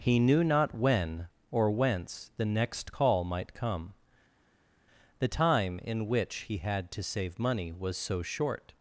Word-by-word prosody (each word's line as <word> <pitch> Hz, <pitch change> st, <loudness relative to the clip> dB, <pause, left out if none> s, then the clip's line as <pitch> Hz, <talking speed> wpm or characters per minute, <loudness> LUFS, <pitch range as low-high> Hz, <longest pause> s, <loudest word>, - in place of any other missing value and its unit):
He 125 Hz, -2 st, +4 dB
knew 135 Hz, +7 st, +6 dB
not 150 Hz, -2 st, +4 dB
when 95 Hz, -10 st, +1 dB, 0.2 s
or 115 Hz, -3 st, +3 dB
whence 105 Hz, -, -1 dB
the 115 Hz, -, -1 dB
next 110 Hz, +3 st, -1 dB
call 90 Hz, -1 st, +3 dB
might 90 Hz, +1 st, -6 dB
come. 100 Hz, -6 st, -5 dB, 1.3 s
The 130 Hz, -, +2 dB
time 120 Hz, -, +2 dB
in 110 Hz, -2 st, -3 dB
which 115 Hz, -3 st, -1 dB
he 105 Hz, -, -3 dB
had 100 Hz, -3 st, -3 dB
to 100 Hz, -, -6 dB
save 90 Hz, +1 st, -4 dB
money 115 Hz, -8 st, -1 dB
was 95 Hz, +2 st, -5 dB
so 95 Hz, -1 st, -3 dB
short. -, -, -3 dB
105 Hz, 155 wpm, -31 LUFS, 90-120 Hz, 1.3 s, knew